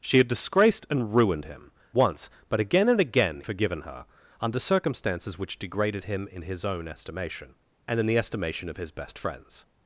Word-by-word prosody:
She 130 - +4
had 130 -1 +8
disgraced 200 - +4
and 120 -8 -1
ruined 95 -11 +4
him. 75 -2 -16 0.2
Once, - - +3 0.2
but 110 - 0
again 180 - +4
and 245 -3 +5
again 115 - +3
forgiven 100 -5 -2
her, - - -13 0.4
under 115 +2 -1
circumstances 155 - -1
which - - -6
degraded 105 -2 -3
him 100 -1 -4
in 90 -3 -13
his 90 +2 -7
own 90 -5 -4
estimation, 80 - -9 0.3
and 115 -1 0
in 115 - +2
the 110 +1 +3
estimation 100 -7 -2
of - - -8
his - - -8
best - - -11
friends. - - -8
110 Hz, 185 wpm, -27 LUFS, 95-125 Hz, 0.4 s, had